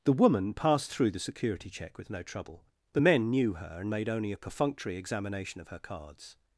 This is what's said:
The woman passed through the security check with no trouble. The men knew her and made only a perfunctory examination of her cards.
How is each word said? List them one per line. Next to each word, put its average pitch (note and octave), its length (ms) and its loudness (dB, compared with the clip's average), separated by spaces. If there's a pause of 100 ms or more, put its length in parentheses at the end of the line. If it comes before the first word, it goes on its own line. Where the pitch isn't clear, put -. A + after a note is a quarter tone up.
The C#3 100 6
woman B2+ 420 4
passed D3+ 340 2
through A2+ 220 2
the F2+ 80 -8
security - 500 -4
check - 300 -12
with - 100 -14
no F#2 140 -8
trouble. - 420 -12 (280)
The D3 80 4
men C#3 320 6
knew B2 240 2
her E2 260 -10
and G#2 100 -4
made G#2+ 180 -2
only A2 220 -2
a G2 60 -6
perfunctory A#2 600 -4
examination G2 640 -6
of D#2 80 -16
her F2 100 -12
cards. D2+ 580 -16 (200)